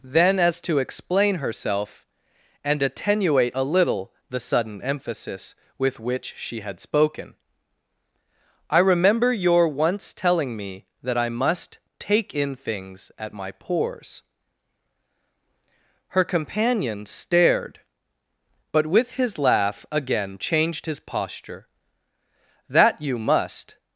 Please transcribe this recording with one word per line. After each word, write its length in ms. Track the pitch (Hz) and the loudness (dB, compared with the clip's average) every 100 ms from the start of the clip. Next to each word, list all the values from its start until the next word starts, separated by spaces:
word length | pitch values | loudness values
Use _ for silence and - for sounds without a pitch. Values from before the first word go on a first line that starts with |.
Then 360 | 131 143 180 196 | 0 2 4 4
as 200 | 175 170 | 2 0
to 180 | - 147 | 0 0
explain 560 | 131 - - 185 208 | 0 -6 -2 0 2
herself 680 | 180 135 110 110 101 104 - _ _ _ _ _ _ | 0 -4 -4 -4 -2 -4 -12 _ _ _ _ _ _
and 180 | 143 147 | -4 0
attenuate 720 | 135 - - 214 185 139 123 | 0 -2 0 2 4 4 2
a 100 | 131 | 0
little 480 | 135 180 151 104 98 _ _ | 2 2 2 0 -6 _ _
the 100 | 123 | -6
sudden 420 | - 127 110 104 | 0 0 0 -6
emphasis 720 | 113 143 - 113 - 95 - - _ _ | -6 -4 -6 -6 -6 -8 -10 -12 _ _
with 220 | 131 - | -2 0
which 360 | 113 127 - - | -4 -4 -6 -10
she 240 | - 117 | -8 -8
had 180 | 101 90 | -8 -8
spoken: 560 | - 147 151 - 87 - _ _ _ _ _ _ _ _ _ _ _ _ _ | -2 2 2 0 -14 -18 _ _ _ _ _ _ _ _ _ _ _ _ _
"I 80 | 165 | 4
remember 540 | 190 175 185 226 247 | 4 6 4 4 0
your 340 | 226 175 175 165 | 2 4 4 4
once 460 | 139 156 196 - | 2 0 0 -4
telling 420 | - 180 175 135 | 0 0 2 0
me 320 | 110 98 95 _ _ | -4 -6 -10 _ _
that 140 | 123 120 | -4 -2
I 120 | 120 | -2
must 500 | 117 139 175 - - _ _ | 0 0 0 -6 -10 _ _
take 340 | - 214 - | -2 -2 0
in 220 | 147 143 | -2 -2
things 560 | 131 - 104 95 92 - - | -4 -6 -6 -8 -14 -16 -10
at 140 | 107 | -10
my 180 | 104 98 | -8 -10
pores." 720 | - - 175 113 - - - _ _ _ _ _ _ _ _ _ _ _ _ _ _ _ _ _ _ _ | -10 -4 -2 -2 -4 -14 -16 _ _ _ _ _ _ _ _ _ _ _ _ _ _ _ _ _ _ _
Her 100 | 185 | 0
companion 840 | 180 175 151 208 226 240 131 104 | 2 0 -2 -2 0 0 -2 -4
stared, 760 | 104 - - 175 165 110 95 - _ _ _ _ _ _ _ _ _ | -6 -6 0 4 4 4 -2 -16 _ _ _ _ _ _ _ _ _
but 160 | 156 156 | 0 2
with 260 | 190 254 | 2 0
his 240 | - 254 180 | -2 -2 2
laugh 480 | 135 113 101 - - | 2 4 2 -4 -6
again 480 | 151 127 113 98 98 | -6 -2 -2 -2 -6
changed 480 | - 156 165 160 | -2 0 0 -4
his 140 | - 147 | -8 -8
posture. 680 | - 117 95 - - 92 _ _ _ _ _ _ _ _ _ _ _ | -6 -4 -4 -8 -12 -14 _ _ _ _ _ _ _ _ _ _ _
"That 320 | 135 220 - | 4 4 2
you' 160 | 147 120 | -4 -2
must 600 | 113 147 92 - - - _ | 2 0 0 -6 -8 -16 _